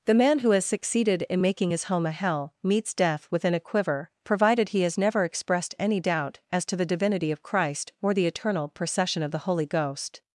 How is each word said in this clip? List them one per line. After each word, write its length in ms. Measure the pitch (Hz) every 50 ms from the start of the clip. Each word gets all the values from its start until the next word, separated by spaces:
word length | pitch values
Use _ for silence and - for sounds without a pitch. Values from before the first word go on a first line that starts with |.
| _
The 80 | - 220
man 240 | 226 240 277 302 285
who 120 | 240 233
has 140 | 202 190 185
succeeded 580 | - 233 - - - - 226 233 214 190 175 185 -
in 140 | 185 185
making 300 | 185 185 196 - 196 175
his 140 | 170 165 -
home 220 | - 185 175 165
a 60 | 160
hell 420 | 156 165 196 185 160 147 139 147 _ _
meets 320 | - 190 202 220 208 - -
death 340 | - 185 165 151 151 - _
within 220 | - 165 - 180 175
a 80 | 165
quiver, 500 | _ - - 208 190 - 143 139 156 _ _ _ _
provided 440 | - 208 190 214 214 240 240 214 -
he 120 | - 196
has 160 | 180 175 -
never 260 | - 190 214 - 220 180
expressed 500 | 165 - - - - 180 175 170 - - -
any 220 | 196 214 214 190
doubt 380 | 165 185 170 160 143 135 - - _ _
as 140 | - 180 -
to 100 | - 196
the 100 | 180 180
divinity 460 | 160 185 165 196 208 202 180 160 156
of 120 | 151 - _
Christ 500 | - - 196 170 151 147 - - - _ _
or 120 | - 196 202
the 140 | 196 175
eternal 400 | 170 - - - 220 202 165 147
"procession" 560 | 147 _ - 175 165 - - 185 180 - 175 156
of 80 | 143
the 140 | - 151 -
Holy 180 | 190 180 170 156
Ghost. 560 | 143 - 165 151 139 139 - - - - - _ _ _